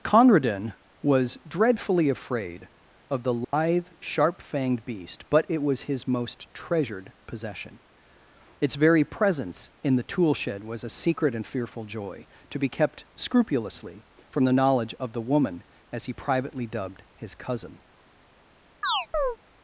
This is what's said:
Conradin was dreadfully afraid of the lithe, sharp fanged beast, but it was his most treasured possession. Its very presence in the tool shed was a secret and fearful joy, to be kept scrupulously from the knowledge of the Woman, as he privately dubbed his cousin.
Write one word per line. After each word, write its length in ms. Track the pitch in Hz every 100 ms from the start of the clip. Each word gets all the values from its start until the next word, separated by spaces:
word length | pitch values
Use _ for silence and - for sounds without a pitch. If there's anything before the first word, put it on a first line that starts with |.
Conradin 680 | - 214 254 185 131 98 107 - _ _
was 360 | 147 135 123 - 151
dreadfully 600 | 160 226 233 - 180 147
afraid 600 | 123 - 120 92 85 - _ _ _ _
of 140 | 131
the 100 | 123
lithe, 540 | 120 117 147 165 175 170 -
sharp 420 | - - 156 175
fanged 420 | - 143 131 120
beast, 400 | 120 107 85 - -
but 160 | 151 -
it 140 | 160
was 220 | 143 131
his 240 | - 135 -
most 440 | 123 120 - -
treasured 600 | - - 165 127 98 95 _ -
possession. 520 | 110 113 95 - - _ _ _ _ _ _ - _
Its 160 | 143
very 280 | 143 156 165
presence 680 | 147 - 202 151 95 - - _
in 120 | 143
the 80 | 127
tool 300 | - - 165
shed 300 | 143 - 101
was 200 | 110 113
a 60 | 117
secret 460 | - 170 160 151
and 100 | 117
fearful 380 | 107 131 117 120
joy, 420 | 107 110 101 87 - - -
to 100 | 135
be 100 | 135
kept 360 | - 151 - -
scrupulously 880 | - - 247 226 135 104 - 104 95 - - _
from 160 | 147
the 80 | 131
knowledge 420 | 131 135 131 110 -
of 140 | 127
the 80 | 117
Woman, 420 | 113 147 117 87 - - _
as 140 | 120
he 80 | -
privately 560 | 117 - 131 131 135 113
dubbed 360 | 113 95 95 -
his 200 | _ 107
cousin. 440 | - - 123 82 69 _ _ _ _ _ _ _ _ _ _ - 807 698 622 539 453 _ _